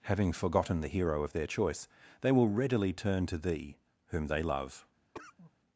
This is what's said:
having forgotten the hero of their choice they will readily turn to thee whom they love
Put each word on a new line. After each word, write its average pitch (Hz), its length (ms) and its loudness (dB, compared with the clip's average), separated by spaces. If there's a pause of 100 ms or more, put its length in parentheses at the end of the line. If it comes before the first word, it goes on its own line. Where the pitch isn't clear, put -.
having 95 280 2
forgotten 87 480 2
the 76 60 -4
hero 76 360 0
of 73 120 -4
their 78 120 -2
choice 85 400 -2 (340)
they 127 100 0
will 123 180 6
readily 104 440 0
turn 92 340 0
to 87 120 -4
thee 76 400 -4 (320)
whom 78 180 -2
they 76 160 0
love 69 420 -4 (880)